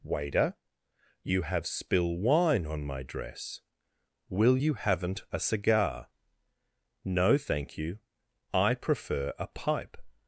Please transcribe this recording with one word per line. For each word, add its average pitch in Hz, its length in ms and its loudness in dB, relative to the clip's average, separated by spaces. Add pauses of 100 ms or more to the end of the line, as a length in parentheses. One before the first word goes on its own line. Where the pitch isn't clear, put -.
'Waiter, 78 520 0 (680)
you 90 200 0
have 85 240 -2
spill 87 500 0
wine 127 480 2
on 76 180 -4
my 67 200 -4
dress.' 60 580 -10 (680)
'Will 113 280 4
you 139 200 2
haven't 92 480 -2 (100)
a 85 80 -2
cigar?' 104 680 0 (960)
'No, 92 340 4
thank - 380 -4
you. 82 220 -4 (540)
I 101 220 4
prefer - 640 -2
a 95 80 -4
pipe.'" - 500 -4 (320)